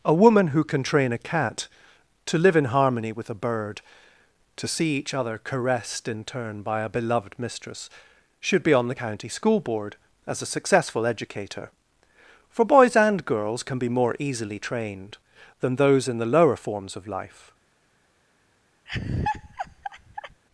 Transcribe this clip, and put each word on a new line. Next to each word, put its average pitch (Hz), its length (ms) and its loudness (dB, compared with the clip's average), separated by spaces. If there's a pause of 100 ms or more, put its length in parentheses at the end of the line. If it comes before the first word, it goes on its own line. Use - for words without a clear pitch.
A 165 120 4
woman 202 320 8
who 147 160 2
can 147 180 -2
train 131 300 2
a 117 80 -4
cat - 480 -4 (580)
to 180 140 -2
live 175 160 6
in 135 180 2
harmony 127 380 2
with 110 180 -10
a 117 60 -8
bird, 107 460 -6 (760)
to - 100 -8
see 156 280 -2
each - 180 -6
other 120 300 -4
caressed 127 640 -4
in 110 160 -8
turn 107 400 -10
by 110 180 -4
a 110 80 -6
beloved 117 480 -4
mistress, - 540 -12 (480)
should 175 240 0
be 160 100 4
on 123 140 4
the 123 80 -6
county 110 340 -8
school 220 320 0
board 107 380 -6 (280)
as - 160 -6
a 123 60 -8
successful 151 580 0
educator. 104 680 -6 (840)
For 226 120 2
boys 254 300 6
and 214 300 2
girls 107 400 -2
can 131 140 -6
be 120 100 -2
more 120 320 2
easily 113 400 -6
trained 104 560 -8 (440)
than 127 140 0
those 135 320 4
in 117 120 -2
the 117 140 0
lower 151 240 6
forms 101 380 -8
of 101 140 -14
life. 98 400 -10 (3000)